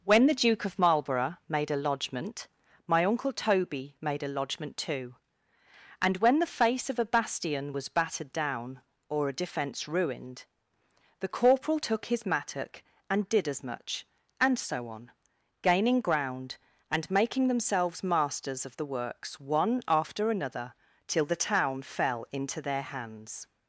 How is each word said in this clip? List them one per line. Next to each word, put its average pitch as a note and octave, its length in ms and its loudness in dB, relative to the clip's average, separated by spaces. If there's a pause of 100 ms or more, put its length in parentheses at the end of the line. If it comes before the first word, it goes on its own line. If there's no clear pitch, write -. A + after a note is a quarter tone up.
When A3 220 8
the C#4+ 160 4
duke A#3 240 4
of F#3+ 140 -2
Marlborough D3+ 580 4 (100)
made D3+ 220 -2
a D3+ 60 0
lodgment, C#3+ 720 -4 (400)
my E3+ 180 4
uncle A#3 260 0
Toby F3+ 680 0
made D3 220 -2
a C#3 100 -4
lodgment C#3 420 -4
too., B2+ 400 -6 (840)
And F#3 160 2
when A#3 220 6
the E4 140 0
face B3 360 2
of B3 80 -2
a A#3 80 0
bastion D3 680 -2
was C3+ 180 -6
battered D#3+ 440 -2
down, C3 500 -6 (280)
or D3 180 0
a C3+ 60 -4
defence C#3+ 540 -4
ruined, C3 580 -4 (760)
the F#3+ 80 -4
corporal C4+ 520 4
took A3+ 300 -4
his A#3+ 180 -2
mattock - 580 -4 (260)
and G3 200 0
did G3+ 180 4
as C#3 160 -4
much, - 420 -8 (360)
and C4 180 2
so B2 300 -6
on; A2+ 240 -14 (480)
gaining A3 400 4
ground, C3 560 -2 (340)
and D#3 180 -2
making A#3 380 2
themselves G3 560 0
masters D3 640 0
of C3+ 100 -12
the D3+ 100 -4
works B2 540 -6
one D#3+ 480 0
after E3 420 0
another, C3 460 -4 (320)
till D#3 180 0
the E3 140 -2
town C#3 440 0
fell B2 500 -2
into C#3 280 -4
their C#3 220 -4
hands. A2 640 -10 (220)